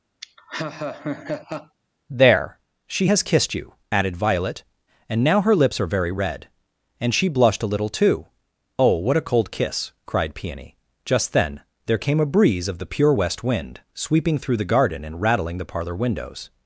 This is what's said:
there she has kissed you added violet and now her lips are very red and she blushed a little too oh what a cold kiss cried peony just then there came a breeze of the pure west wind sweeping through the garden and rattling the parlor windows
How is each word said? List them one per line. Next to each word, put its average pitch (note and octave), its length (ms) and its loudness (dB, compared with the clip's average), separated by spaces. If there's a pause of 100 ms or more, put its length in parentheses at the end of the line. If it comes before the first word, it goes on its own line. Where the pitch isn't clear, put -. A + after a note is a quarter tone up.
(2000)
there A#2 480 4 (280)
she F#3 220 0
has G3 180 2
kissed - 320 0
you - 220 -8 (140)
added G2 240 0
violet G2 500 -2 (440)
and A2+ 160 0
now F3 160 4
her G#3 160 4
lips C#3 240 2
are G2 60 0
very F2 260 -2
red F#2 380 -6 (500)
and A#2+ 140 0
she F#3+ 160 0
blushed B2+ 320 4
a A2+ 40 -2
little G#2 220 -2
too F#3 380 0 (520)
oh A2 200 4
what A2 180 0
a D#3+ 60 0
cold A#2 280 0
kiss - 420 -6 (140)
cried E2 280 -2
peony C#2+ 420 -12 (300)
just - 260 0
then D#2 300 0 (240)
there A2+ 120 2
came D3 220 0
a D3+ 60 2
breeze C3+ 420 2
of F2+ 100 -6
the F2+ 140 -10
pure D3 220 2
west F#2+ 320 0
wind E2 380 -4 (120)
sweeping D#3 460 0
through B2 160 0
the G#2 80 -2
garden F#2+ 400 2
and D#2 180 -6
rattling F2+ 360 0
the F2 80 -6
parlor E2+ 280 -6
windows F2+ 560 -4 (160)